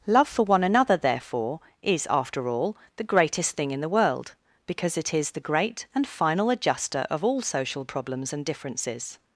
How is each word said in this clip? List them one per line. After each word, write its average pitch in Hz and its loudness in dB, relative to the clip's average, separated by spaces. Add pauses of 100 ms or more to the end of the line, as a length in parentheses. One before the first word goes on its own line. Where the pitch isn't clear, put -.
Love 247 6
for - 0
one 196 4
another, 208 6
therefore, 127 0 (240)
is, 180 0
after 131 0
all, 127 0 (200)
the - -8
greatest 175 2
thing 143 -2
in 139 -4
the 160 -2
world, 160 0 (320)
because - -2
it 160 -4
is 156 -2
the - -10
great 175 0
and 269 0
final 175 0
adjuster 139 0
of 156 -2
all 254 0
social 135 -4
problems 131 -6
and 147 -6
differences." 131 -6 (160)